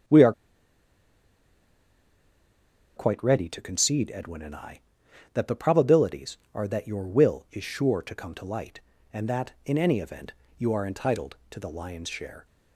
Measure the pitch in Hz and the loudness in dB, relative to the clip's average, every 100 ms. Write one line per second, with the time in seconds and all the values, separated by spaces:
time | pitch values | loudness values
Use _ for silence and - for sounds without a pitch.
0 | _ 151 120 - _ _ _ _ _ _ | _ 8 8 6 _ _ _ _ _ _
1 | _ _ _ _ _ _ _ _ _ _ | _ _ _ _ _ _ _ _ _ _
2 | _ _ _ _ _ _ _ _ _ - | _ _ _ _ _ _ _ _ _ -4
3 | 110 101 117 131 85 - - 92 - 147 | -2 0 2 2 0 -8 -8 -2 0 0
4 | 113 95 85 80 76 73 - - _ _ | -2 -6 -12 -12 -12 -14 -16 -18 _ _
5 | _ - - 120 110 117 - 165 135 160 | _ -20 -6 -6 -4 -2 4 4 6 6
6 | 101 69 67 - _ - 101 107 - 101 | 4 -2 -12 -16 _ -8 -4 -4 -4 -8
7 | 95 107 139 67 - 104 - - 139 98 | -2 4 4 4 -10 -12 -10 -2 0 -2
8 | - - 87 82 92 107 80 - _ _ | -6 -14 -12 -12 -8 -8 -10 -18 _ _
9 | _ 107 110 123 127 _ - 147 175 117 | _ -6 -4 -4 -6 _ -4 0 2 0
10 | 80 - 73 - _ _ 117 107 98 95 | -2 -12 -16 -20 _ _ -2 0 -2 -2
11 | 131 113 67 - _ - 95 82 87 85 | -2 -2 -4 -16 _ -12 -10 -10 -10 -10
12 | 82 - - - _ _ _ | -10 -10 -12 -16 _ _ _